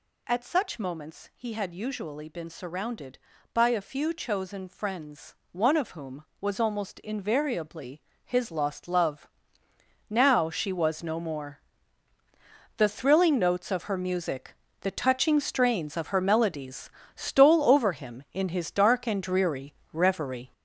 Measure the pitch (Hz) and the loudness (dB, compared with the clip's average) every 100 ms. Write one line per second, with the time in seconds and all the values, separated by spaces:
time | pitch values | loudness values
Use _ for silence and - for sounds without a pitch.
0 | _ _ - 240 - 359 - - 190 165 | _ _ -2 -2 2 0 0 -4 -4 -4
1 | 151 - - _ 247 220 190 175 240 254 | -10 -14 -20 _ -8 -4 -4 -4 -6 -4
2 | 165 147 156 170 165 - 175 175 220 233 | -8 -8 -10 -10 -10 -10 -8 -6 -6 -6
3 | 135 - _ _ _ 233 240 226 - 269 | -10 -16 _ _ _ 2 2 2 -4 -4
4 | 311 330 - 202 190 196 185 _ 202 185 | -4 -4 -4 -2 -4 -8 -10 _ -6 -6
5 | 151 147 - _ _ 180 226 320 254 170 | -10 -16 -20 _ _ 0 2 2 -2 -8
6 | 135 135 - _ 202 196 220 208 196 - | -10 -12 -14 _ -4 0 -2 -2 -6 -10
7 | - 214 190 247 302 202 156 165 127 143 | -8 -6 0 0 0 -4 -6 -10 -10 -12
8 | _ _ _ 247 240 160 147 - - 180 | _ _ _ -2 0 -2 -2 -4 -2 2
9 | 165 147 - _ _ _ _ _ _ _ | 2 -2 -20 _ _ _ _ _ _ _
10 | _ 214 277 214 160 - 202 185 160 160 | _ 2 4 4 2 -2 -4 0 0 0
11 | 165 160 170 151 147 143 _ _ _ _ | -6 -4 -4 -4 -6 -12 _ _ _ _
12 | _ _ _ _ - - _ - 208 - | _ _ _ _ -20 -20 _ 0 0 2
13 | 262 311 349 277 180 180 - 185 - 185 | 4 6 6 4 2 0 -2 -4 -2 -2
14 | 180 180 165 131 - _ _ _ 196 - | 0 -2 -2 -6 -8 _ _ _ -6 0
15 | 262 262 - 302 - - 247 214 151 170 | 0 2 2 0 0 0 0 0 -4 -6
16 | 156 190 190 220 214 151 131 - - - | -2 0 4 4 2 -2 -12 -14 -18 -20
17 | - - - - 285 330 262 277 233 151 | -20 -12 -2 8 8 8 6 6 4 -2
18 | 127 117 - 185 190 175 165 - 208 247 | -10 -12 -10 -4 -2 -2 -4 2 4 2
19 | 240 202 185 185 185 135 139 _ _ 156 | 0 -4 0 0 0 -2 -10 _ _ 0
20 | 185 180 139 127 123 _ | 2 2 -6 -6 -10 _